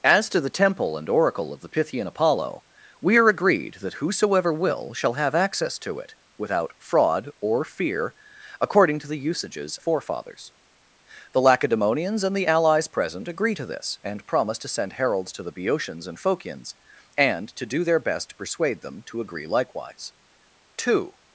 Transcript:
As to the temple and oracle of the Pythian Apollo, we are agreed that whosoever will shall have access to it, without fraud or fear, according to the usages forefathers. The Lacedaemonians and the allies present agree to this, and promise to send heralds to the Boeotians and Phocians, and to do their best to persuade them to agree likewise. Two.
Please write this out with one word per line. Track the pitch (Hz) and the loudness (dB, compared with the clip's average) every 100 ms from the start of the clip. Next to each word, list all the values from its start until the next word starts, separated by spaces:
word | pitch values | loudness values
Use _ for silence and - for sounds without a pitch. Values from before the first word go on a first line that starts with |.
As | 131 180 214 | 6 4 4
to | 185 | 0
the | 135 | 0
temple | - 196 190 92 78 | 2 2 4 -2 -2
and | 80 | 2
oracle | 127 151 - 76 | 4 4 0 -6
of | 71 | -8
the | - | -6
Pythian | - 151 127 92 | -4 -2 -4 -6
Apollo, | - 160 113 64 50 _ _ - _ | 0 2 2 -2 -8 _ _ -20 _
we | 175 233 | 2 6
are | 226 | 6
agreed | 190 185 110 57 | 4 2 2 -2
that | - 95 | -8 -10
whosoever | - 156 202 208 190 170 | -4 -4 0 2 4 2
will | 156 175 120 123 | 0 0 -2 -6
shall | 123 127 | -2 -2
have | 127 147 | 0 0
access | 156 196 - 156 - | 2 0 0 -4 -4
to | 101 71 | -6 -6
it, | - - _ - | -8 -18 _ -10
without | 104 90 85 - | -2 -2 -2 -8
fraud | - 165 95 85 127 - | 0 4 4 2 -2 -6
or | 107 117 | 0 0
fear, | 156 - 165 85 92 _ - - - - | -2 -4 -4 -2 -6 _ -20 -20 -20 -4
according | - 208 175 151 | 2 6 6 2
to | 143 | -6
the | 151 | -6
usages | 143 175 85 76 73 - | -4 -4 -8 -8 -10 -6
forefathers. | - 156 - 67 50 - - _ _ _ _ _ _ - - | -2 -2 -2 -8 -8 -18 -20 _ _ _ _ _ _ -20 -2
The | 131 | 4
Lacedaemonians | 131 127 135 113 104 131 180 214 | 6 6 4 2 2 0 -2 -2
and | 190 | -2
the | 196 175 | 0 2
allies | 160 160 156 160 | 4 4 4 2
present | - 82 87 170 | -2 -2 -4 -10
agree | 170 220 | -2 -2
to | 202 107 | -2 -6
this, | - - - | -8 -8 -8
and | 95 104 - | -8 -8 0
promise | 156 107 110 | 0 2 -4
to | - | -6
send | - 98 | -4 -4
heralds | - 131 98 95 | -2 0 0 -4
to | - | -8
the | 87 | -10
Boeotians | 85 95 156 - 85 87 | -4 -2 -2 -4 -8 -12
and | 82 | -2
Phocians, | 190 185 90 71 60 - _ - _ - | 0 0 -4 -12 -14 -20 _ -20 _ 0
and | 139 90 107 | 2 0 -6
to | - 117 | -10 -6
do | 139 | -2
their | 175 120 | 0 0
best | 117 87 - | 0 -4 -8
to | - | -12
persuade | 98 - 151 98 | -12 -2 -2 -2
them | 71 76 | -10 -14
to | - 113 | -10 -8
agree | 104 82 76 | -8 -10 -2
likewise. | 113 131 - - - - _ _ _ _ _ _ - | -2 -2 -8 -12 -14 -18 _ _ _ _ _ _ -6
Two. | 247 196 90 _ _ | 0 0 0 _ _